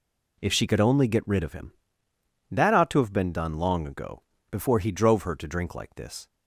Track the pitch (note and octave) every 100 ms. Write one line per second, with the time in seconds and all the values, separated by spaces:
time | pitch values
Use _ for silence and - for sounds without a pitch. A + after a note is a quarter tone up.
0 | _ _ _ _ G2 - A#2 G#2 G#2 C#3
1 | B2 G#2+ - G2+ D#2+ - - _ _ _
2 | _ _ _ _ _ G2 F3+ G#3+ E3 D3+
3 | A2+ G2+ F#2 E2+ D#2+ D#2 F2+ F2 D2 C#2
4 | - - _ _ _ G#2 - A#2 G2+ F2+
5 | A2+ A2 F2+ D#2 D#2 F2 E2+ - - -
6 | - - - _